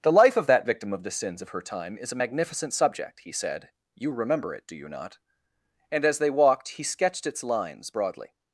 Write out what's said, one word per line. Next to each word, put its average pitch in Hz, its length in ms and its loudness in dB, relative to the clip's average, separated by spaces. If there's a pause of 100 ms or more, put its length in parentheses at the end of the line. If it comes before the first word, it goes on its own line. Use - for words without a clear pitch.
The 156 80 6
life 226 240 8
of 180 120 2
that 127 180 6
victim 107 280 -2
of 90 100 -6
the 98 80 -6
sins 92 320 -6
of - 60 -14
her 92 120 -6
time 92 340 -8
is 120 160 -10
a 127 120 -4
magnificent 135 520 -4
subject," - 500 -2
he 87 100 -16
said; - 400 -8 (240)
"you 139 160 -4
remember 117 420 -2
it, - 140 -14
do 82 80 -14
you 73 120 -14
not?" 73 300 -12 (720)
and 151 140 0
as 151 140 2
they 151 100 2
walked 135 380 4
he - 160 -12
sketched - 420 -2
its - 160 -6
lines, 95 480 -6
broadly. 92 480 -6 (180)